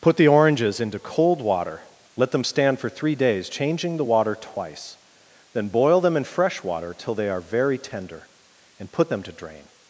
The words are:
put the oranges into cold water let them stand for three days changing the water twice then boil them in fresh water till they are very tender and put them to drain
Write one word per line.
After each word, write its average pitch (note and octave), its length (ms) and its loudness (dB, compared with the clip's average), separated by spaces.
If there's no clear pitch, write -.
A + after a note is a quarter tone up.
put E3 160 4
the D#3+ 100 8
oranges C#3+ 540 4
into G#2 160 -4
cold D#3+ 460 0
water F2 400 -2
let B2 160 2
them C3 120 0
stand C#3 360 2
for A#2+ 100 -4
three D3+ 240 -2
days A#2+ 380 0
changing E3 480 -4
the D3+ 60 -2
water A2 380 2
twice - 560 -12
then G#2 160 -4
boil C#3 300 4
them F3 160 2
in C3+ 80 0
fresh - 380 -2
water E2+ 320 -6
till A2+ 220 -6
they G#2 120 -2
are F#2 120 -2
very B2 400 -2
tender E2+ 480 -14
and G2+ 140 -16
put - 180 0
them G#2 160 -4
to F#2 80 -14
drain D#2+ 380 -18